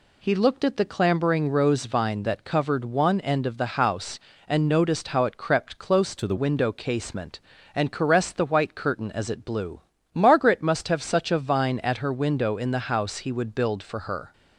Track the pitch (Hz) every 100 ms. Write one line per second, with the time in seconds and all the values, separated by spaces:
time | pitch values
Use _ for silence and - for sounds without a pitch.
0 | _ _ 196 196 240 262 277 - 202 -
1 | 175 170 165 165 147 143 143 143 123 123
2 | 110 104 104 101 - 160 143 139 120 127
3 | 160 196 143 139 127 120 120 - 120 92
4 | - - - - - 156 151 156 165 156
5 | - 135 123 - - 135 - - - 190
6 | 190 - 101 95 139 147 120 - - 120
7 | - 98 80 - _ - - - 147 -
8 | 151 170 - - 151 156 156 - 151 120
9 | 107 - 107 107 - 110 92 - _ _
10 | _ 165 214 302 254 185 160 160 - 160
11 | - 170 - 165 135 135 131 127 120 123
12 | 143 127 143 143 113 104 127 127 120 117
13 | 104 - 135 120 117 117 120 104 - 110
14 | - 90 57 _ _